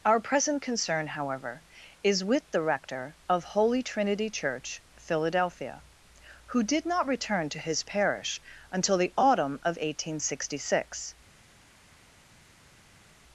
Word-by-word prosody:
Our 220 +1 +6
present 285 +4 +2
concern, 175 -11 0
however, 135 -5 -6 0.4
is 200 -2 +4
with 260 +10 +1
the - - +1
rector 135 -2 -3
of 180 -1 +3
Holy 225 +7 +2
Trinity 210 -1 -1
Church, 135 - -4 0.2
Philadelphia, 175 +2 -1 0.6
who 245 -1 +1
did 305 +9 +1
not 345 -2 +1
return 210 - 0
to 155 - -6
his 155 -1 -1
parish 200 -1 0 0.3
until 185 +1 +3
the 180 0 +1
autumn 195 - +5
of 170 -1 -1
eighteen 155 0 -3
sixty 145 -1 -2
six. - - -2
180 Hz, 120 wpm, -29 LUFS, 155-225 Hz, 0.6 s, Our